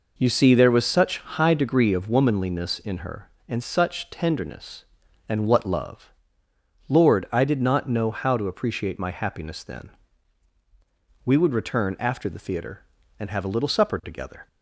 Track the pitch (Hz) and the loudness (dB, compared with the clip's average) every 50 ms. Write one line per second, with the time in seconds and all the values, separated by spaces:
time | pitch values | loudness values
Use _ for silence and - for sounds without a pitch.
0 | _ _ _ _ 131 123 - - 143 131 127 117 127 123 120 120 117 - - 175 | _ _ _ _ 0 0 2 4 6 6 8 8 6 6 6 4 0 2 2 2
1 | 185 - - - - - - - 156 165 165 143 139 117 127 131 120 107 92 90 | 2 2 0 -12 -10 -12 -2 0 2 2 2 0 0 0 2 2 2 4 2 0
2 | 90 107 113 131 139 123 107 98 95 92 90 87 87 92 - - - 107 95 - | -2 0 2 2 4 4 2 0 -2 -2 -4 -4 -4 -6 -6 -8 -6 -8 -8 -6
3 | - - - - - _ _ _ _ - 123 117 - - - 180 175 - - - | -8 -10 -12 -12 -16 _ _ _ _ -8 -6 -6 -6 -4 -2 -2 -2 0 -2 -12
4 | - _ - - 170 165 160 - 90 78 - - - - - - _ _ _ _ | -12 _ -8 -4 -2 0 0 -2 -4 -8 -10 -14 -16 -18 -18 -20 _ _ _ _
5 | _ _ _ _ _ - 110 107 107 107 120 - - 98 90 78 - - - - | _ _ _ _ _ -4 -2 -2 2 4 4 2 2 0 -4 -4 -4 -8 -14 -18
6 | - _ _ _ _ _ _ _ _ _ _ _ _ _ _ _ _ - 135 160 | -20 _ _ _ _ _ _ _ _ _ _ _ _ _ _ _ _ 2 4 6
7 | 170 151 113 95 - - - 120 135 139 151 135 123 127 135 147 - 131 120 113 | 6 6 6 4 2 0 2 2 2 2 2 0 2 2 2 2 0 0 0 0
8 | 113 110 107 - - 131 127 117 104 95 90 - - 120 - - - 95 90 - | 0 -2 -2 -2 0 0 0 0 -2 -4 -4 -2 -4 -4 -2 -2 -4 -6 -4 -4
9 | 92 90 87 - 110 98 - - 80 78 78 - - - 64 57 - - - _ | -6 -6 -4 -4 -6 -6 -6 -6 -10 -10 -10 -12 -12 -12 -14 -14 -14 -18 -20 _
10 | _ _ _ _ _ _ _ _ _ _ _ _ _ _ _ _ _ _ _ _ | _ _ _ _ _ _ _ _ _ _ _ _ _ _ _ _ _ _ _ _
11 | _ _ _ _ _ 123 131 151 175 165 123 113 104 - - 123 104 95 92 - | _ _ _ _ _ 2 2 4 4 2 0 -2 -4 -2 -2 0 0 0 -2 -2
12 | 117 120 131 - - 101 - - - - 92 85 - - - - _ _ _ _ | -4 -4 -4 -4 -6 -6 -6 -6 -8 -6 -6 -6 -6 -8 -14 -16 _ _ _ _
13 | _ _ _ _ 110 104 110 101 90 98 101 117 131 147 - - 208 - - 90 | _ _ _ _ -10 -6 -6 -4 -4 -2 -2 -2 -2 -2 0 0 0 0 -2 -8
14 | - - - - 65 - - - - _ _ _ | -8 -10 -12 -12 -12 -12 -14 -20 -20 _ _ _